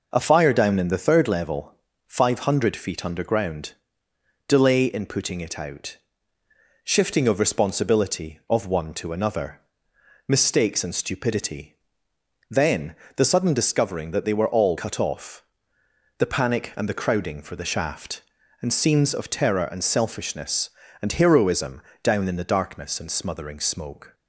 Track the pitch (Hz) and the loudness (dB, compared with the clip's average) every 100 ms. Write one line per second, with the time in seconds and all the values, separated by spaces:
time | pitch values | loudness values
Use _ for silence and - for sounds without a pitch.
0 | _ - - 160 160 120 104 98 90 92 | _ -2 4 6 6 6 4 4 2 0
1 | - 165 120 90 78 73 - _ _ _ | 4 4 4 0 -2 -6 -8 _ _ _
2 | _ - 123 123 - 143 117 - - 85 | _ 2 2 2 0 2 0 -2 -8 -6
3 | 90 87 87 107 92 78 73 _ _ _ | -6 -6 -2 0 -2 -6 -12 _ _ _
4 | _ _ _ _ - 139 131 131 131 110 | _ _ _ _ 2 6 6 4 2 -2
5 | 98 - - 90 82 - 73 71 - - | -6 -6 -6 -8 -8 -8 -10 -10 -16 -18
6 | _ _ _ _ _ _ _ _ - - | _ _ _ _ _ _ _ _ 0 2
7 | 185 160 123 95 104 - 101 - 95 110 | 2 2 2 4 0 2 0 0 2 2
8 | 98 - 80 78 _ 113 92 90 80 80 | 2 -2 -8 -14 _ -2 2 -2 -2 -8
9 | 85 85 107 85 71 - _ _ _ _ | -6 -2 -2 -2 -8 -10 _ _ _ _
10 | _ _ - 135 - 151 107 - 90 - | _ _ -2 0 2 2 2 0 -4 -6
11 | - 95 120 104 - - 76 _ _ _ | -6 -2 -2 -2 -4 -10 -14 _ _ _
12 | _ _ _ _ _ 135 156 101 73 - | _ _ _ _ _ 2 2 0 -4 -14
13 | - - 135 185 180 123 - - 107 85 | -14 0 2 4 2 2 0 0 -2 -4
14 | 80 98 101 107 107 113 98 82 107 - | -4 -2 -2 0 2 2 2 0 -6 -2
15 | 90 67 - - _ _ _ _ _ _ | -2 -2 -10 -20 _ _ _ _ _ _
16 | _ _ 131 - 123 120 - - 104 - | _ _ -2 0 0 0 -4 -6 -6 -2
17 | - 110 82 76 - 87 85 104 80 - | 0 0 -2 -10 -12 -10 -6 -4 -4 -8
18 | - - _ _ _ _ 123 - 160 147 | -14 -14 _ _ _ _ -6 0 2 4
19 | 143 - - - 135 95 85 92 - 123 | 2 -2 -8 -2 0 2 -2 -4 -2 0
20 | 113 - - - - - - _ - - | -2 -4 -10 -10 -6 -6 -6 _ -20 -8
21 | 104 - 170 151 95 87 71 67 - _ | -6 2 6 6 4 0 -4 -12 -20 _
22 | - 104 95 90 87 98 90 - 73 - | 0 2 0 -2 0 0 0 -10 -10 -10
23 | 82 - 92 82 73 76 - - 76 - | -8 -8 -6 -8 -10 -6 -6 -6 -10 -14
24 | - _ | -20 _